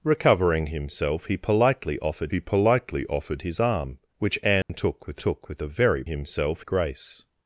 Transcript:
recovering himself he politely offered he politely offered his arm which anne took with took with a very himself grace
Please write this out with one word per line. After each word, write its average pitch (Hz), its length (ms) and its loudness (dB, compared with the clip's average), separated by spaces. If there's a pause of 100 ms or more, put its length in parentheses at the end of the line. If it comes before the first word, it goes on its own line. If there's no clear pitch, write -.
recovering 90 640 4
himself 76 580 -4
he 95 120 -2
politely 107 600 2
offered 78 340 -4
he 87 120 -2
politely 104 680 0
offered 73 360 -4
his 85 160 -6
arm 85 400 -2 (220)
which 104 220 0
anne 98 320 0
took - 320 -4
with - 160 -12
took - 320 -4
with - 160 -8
a 76 40 -6
very 73 380 0
himself 76 580 -4
grace - 640 -4 (220)